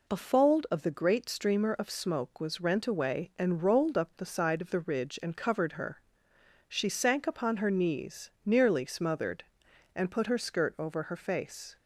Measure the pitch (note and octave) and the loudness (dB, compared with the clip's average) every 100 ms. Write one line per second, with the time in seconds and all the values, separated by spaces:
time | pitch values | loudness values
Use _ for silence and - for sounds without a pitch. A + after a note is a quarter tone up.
0 | _ F#3+ - C4 C#4+ D#4 - D#3+ E3+ C#3+ | _ -8 2 6 8 6 2 -2 -2 0
1 | E3+ A#3 - - G#3 G3+ G#3+ - G#3 - | 2 2 0 -2 0 2 0 -2 -6 -6
2 | F#3+ D#3 B2 - D#3+ - F3 G3+ B3 F#3 | -2 -2 -4 -6 -8 -2 0 0 0 0
3 | C3 C3 E3+ - F3+ E3+ F3+ A#3+ D#4+ G#3 | 0 -2 -6 -2 0 2 4 4 4 0
4 | E3 - F#3 - E3 D#3+ F3 F#3 E3 C#3 | -2 -8 -8 -2 0 0 -2 -4 0 -2
5 | B2+ - E3+ E3 - G#3+ D#3+ - - - | -2 -6 -8 -4 -2 0 0 -2 -8 -10
6 | _ _ _ _ _ _ _ - G#3 - | _ _ _ _ _ _ _ -4 -2 2
7 | B3+ C#4 D#4 - A#3 A3 G#3 F#3+ F3 C3+ | 2 2 -2 -2 -2 0 0 2 2 0
8 | B2+ - - _ G#3 A#3+ B3 D3+ C3 - | -6 -14 -18 _ 2 4 4 2 -2 -4
9 | E3+ D#3 G#2 F2 - _ _ - _ - | -2 -2 -4 -6 -14 _ _ -20 _ -4
10 | F#3 A3+ G#3+ A#3+ - F#3 D3+ - D#3 D#3+ | -2 -2 -2 -2 -2 -2 -2 -2 -6 -6
11 | D#3 F3 - E3+ - - - - | -6 -8 -4 -4 -4 -12 -16 -18